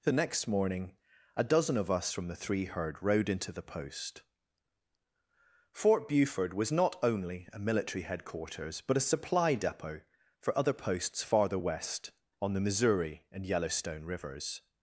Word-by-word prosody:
The 150 - +4
next 155 0 +2
morning 95 -3 -1 0.4
a 120 - +3
dozen 155 0 +4
of 100 -2 0
us 90 -1 +1
from 90 -3 -4
the 85 - -7
three 100 -1 -2
herd 85 -5 -5
rode 105 +1 +3
into 100 -1 -1
the - - -9
post. 405 0 -8 1.5
Fort 220 +1 +5
Buford 140 - +2
was 110 +7 0
not 180 +3 +3
only 90 -6 0
a 110 - -12
military 100 -3 0
headquarters, 80 0 -7
but 130 +10 +1
a - - +5
supply 160 +3 +3
depot - - -4 0.4
for - - -1
other - - +4
posts - - -2
farther 100 -3 +3
west 90 -1 -3 0.3
on 100 0 -1
the 95 - 0
Missouri 100 -6 +2
and 95 +1 -8
Yellowstone 85 -3 -1
rivers. 75 -5 -6
100 Hz, 155 wpm, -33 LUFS, 90-125 Hz, 1.5 s, Fort